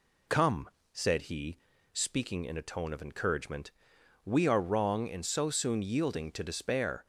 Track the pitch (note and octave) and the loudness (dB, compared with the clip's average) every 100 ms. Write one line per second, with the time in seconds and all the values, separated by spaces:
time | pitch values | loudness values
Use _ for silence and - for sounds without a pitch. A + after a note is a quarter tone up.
0 | _ _ _ D3 D#3+ F2 C2+ _ _ - | _ _ _ 4 4 2 -4 _ _ -2
1 | G2+ E2 - D#2 C#2+ F2+ _ _ _ - | 2 2 0 -6 -6 -8 _ _ _ -4
2 | - C3+ - F#2 C#2 D#2+ - - E2 D2+ | 0 -2 -2 -4 -2 -6 -4 -4 -4 -4
3 | D2+ - G2 D#2 - C#2+ - _ _ _ | -8 -2 0 0 -2 -8 -8 _ _ _
4 | _ _ - C3 E3 A2+ F2 G#2+ G#2 G#2+ | _ _ 0 4 6 4 4 2 2 0
5 | A#2 F#2 E2+ - D3+ - C3 A2+ G2 B2 | -2 -4 -4 0 0 0 0 0 0 0
6 | D#3+ D#2+ D#2 - D#2+ - - C3 G#2+ B1 | 0 -2 -6 -6 -6 -4 -2 0 0 -4